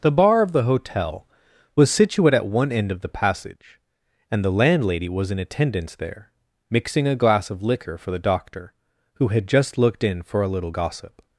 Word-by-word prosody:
The 155 - +4
"bar" 205 +8 +6
of 205 -4 +1
the 150 - +2
hotel 105 -9 -3 0.5
was 145 -3 +6
situate 200 -7 +4
at 115 - +3
one 120 +7 0
end 105 -4 -2
of 90 -1 -7
the - - -8
passage, - - -5 0.5
and 105 -3 -1
the 95 - 0
landlady 100 - +2
was 95 +2 -4
in 100 - -4
attendance 95 - -3
there, - - -12 0.4
mixing 140 +5 0
a 140 - +1
glass 110 -5 +3
of 100 -3 -9
liquor 115 -6 -3
for 95 - -12
the 90 -1 -5
doctor, 95 +1 -4 0.4
who - - +1
had 110 -2 -1
just 135 +5 +2
looked 120 -4 +2
in 95 -6 -1
for 105 +3 -3
a 100 - 0
little 90 -3 -5
gossip. 85 0 -7
110 Hz, 195 wpm, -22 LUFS, 95-135 Hz, 0.5 s, bar